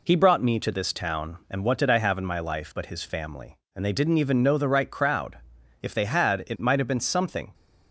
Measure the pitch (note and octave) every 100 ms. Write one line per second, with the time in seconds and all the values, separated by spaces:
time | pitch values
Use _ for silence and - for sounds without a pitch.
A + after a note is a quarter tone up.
0 | - E3+ F#3+ C#3+ A#2+ A2+ - F#2+ F#2 -
1 | F2 D#2+ D#2 E2+ _ G2 G#2 B2+ C3 A#2
2 | G#2+ F#2 F#2 F2 E2 D#2 D#2 - - E2+
3 | - E2 D#2 C#2+ A1+ - _ G2 G2+ G2+
4 | D3+ E3 C#3 B2+ C3 D3 C#3 C3+ C3 -
5 | C#3+ A#2+ B1+ - - - - _ - -
6 | G#2 D#3+ C3 G2 - A2+ A#2+ C#3 B2 B2+
7 | - F3+ F#3 F#2 B1 - _ _ _